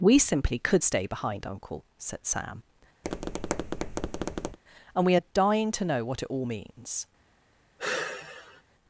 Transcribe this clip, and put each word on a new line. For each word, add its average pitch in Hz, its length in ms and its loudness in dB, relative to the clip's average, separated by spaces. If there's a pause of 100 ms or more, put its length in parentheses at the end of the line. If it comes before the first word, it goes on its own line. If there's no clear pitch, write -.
"We 220 160 10
simply 139 400 2
could - 260 4
stay 98 260 0
behind, 107 380 -6
uncle," - 380 -10 (140)
said - 280 -12
Sam. - 380 -4 (2250)
"And 185 100 2
we 180 120 6
are 175 100 6 (100)
dying 214 380 4
to 214 140 -4
know 139 180 0
what 123 180 -4
it - 80 -6
all 131 160 -2
means." - 640 -8 (1800)